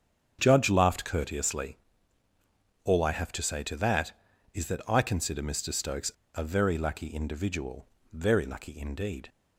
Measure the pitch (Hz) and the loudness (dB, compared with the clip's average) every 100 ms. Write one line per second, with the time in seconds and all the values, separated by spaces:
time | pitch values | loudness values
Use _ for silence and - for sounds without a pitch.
0 | _ _ _ - 127 135 113 95 90 - | _ _ _ 2 6 6 6 6 6 4
1 | - 82 71 73 76 73 69 - _ _ | -4 -4 -2 -4 -4 -4 -6 -10 _ _
2 | _ _ _ _ _ _ _ _ - 90 | _ _ _ _ _ _ _ _ 2 4
3 | 80 78 82 - - 73 71 73 107 87 | 4 0 -6 -4 -4 -4 -6 0 2 2
4 | - - _ _ _ - 82 90 - 113 | 0 -10 _ _ _ -8 -4 -4 2 2
5 | - 90 - 71 73 76 - - 73 69 | 2 -2 -2 -4 -4 -4 -4 -4 -4 -4
6 | - - _ - 80 98 101 80 78 - | -6 -10 _ -8 -2 2 2 2 -2 -4
7 | 80 78 76 76 98 90 65 65 - _ | -8 -4 -4 -2 -2 -2 -6 -10 -18 _
8 | _ 80 95 110 67 64 - 73 73 71 | _ -2 2 2 2 -10 -12 -10 -8 -6
9 | 101 71 - _ _ | -6 -8 -14 _ _